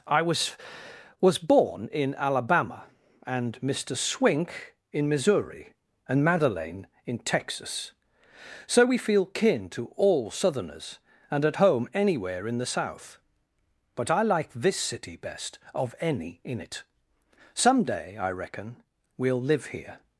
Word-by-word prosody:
"I 150 +2 +4
was 165 -2 0 0.6
was 185 -2 +6
born 250 +10 +3
in 140 -2 -2
Alabama, 135 -4 +1 0.3
and 125 -2 -5
Mister 135 +1 -3
Swink 170 - 0 0.2
in 145 -1 -1
Missouri, 150 +7 +1 0.3
and 135 +3 +3
Madeleine 95 - +1 0.2
in - - -5
Texas, - - -3 0.7
so 245 - +7
we 250 0 +3
feel 205 -5 +2
kin 190 - +1
to 120 +5 -8
all 200 -2 +3
Southerners 125 - -3 0.3
and 145 0 0
at 155 - +1
home 125 -12 +4
anywhere 125 - -1
in 120 +1 -3
the 125 0 -2
South; - - -6 0.8
but 120 -1 -3
I 210 - +4
like 190 -9 +1
this 185 +11 +1
city 90 -8 -4
best - - -9 0.2
of 130 -2 -4
any 130 - -4
in - - -7
it. - - -10 0.7
Some 250 0 +6
day, 105 - -6
I 95 -1 -2
reckon, 105 +5 -11 0.3
we'll 130 -1 0
live 140 0 +1
here." - - -12
140 Hz, 135 wpm, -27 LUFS, 120-185 Hz, 0.8 s, so